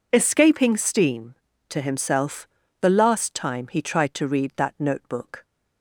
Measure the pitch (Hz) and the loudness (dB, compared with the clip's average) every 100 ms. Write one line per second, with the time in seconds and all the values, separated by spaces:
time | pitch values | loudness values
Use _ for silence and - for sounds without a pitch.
0 | _ 240 - - 311 302 247 214 - - | _ 2 2 4 4 6 2 0 -2 2
1 | 156 117 117 - _ _ _ 156 139 135 | 0 0 -12 -20 _ _ _ -6 -4 -4
2 | - 135 143 - - _ _ _ 185 196 | 0 0 -2 -8 -18 _ _ _ 2 4
3 | 226 220 - - 147 123 123 160 - 170 | 4 2 -4 -6 -6 -6 -6 -6 -2 -2
4 | 143 - 143 143 135 - 139 _ 147 135 | -2 -2 -2 -2 -2 -4 -6 _ -4 -4
5 | _ 123 - - _ _ _ _ | _ -10 -10 -18 _ _ _ _